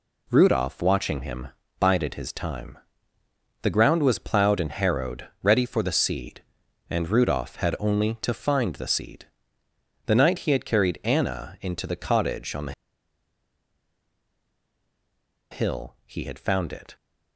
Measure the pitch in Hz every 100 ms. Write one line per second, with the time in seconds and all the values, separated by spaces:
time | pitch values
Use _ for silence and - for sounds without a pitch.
0 | _ _ _ 120 180 67 65 - 87 95
1 | - 71 65 64 69 _ _ _ 95 92
2 | 76 - 65 - 82 65 58 - _ _
3 | _ _ _ _ _ _ 107 95 117 165
4 | 143 120 - 107 101 101 78 - 98 69
5 | 65 62 - _ 95 113 123 120 92 -
6 | - 73 62 - _ _ _ _ _ 85
7 | 82 113 120 65 60 - - - 104 104
8 | 107 113 - 117 - 139 107 71 127 -
9 | - - - _ _ _ _ _ _ _
10 | - 110 151 185 - 135 - 110 95 -
11 | 113 147 98 62 65 87 92 87 80 87
12 | - 117 76 58 62 76 73 69 _ _
13 | _ _ _ _ _ _ _ _ _ _
14 | _ _ _ _ _ _ _ _ _ _
15 | _ _ _ _ _ - 107 62 62 _
16 | _ - 69 65 - 95 85 - - -
17 | _ _ _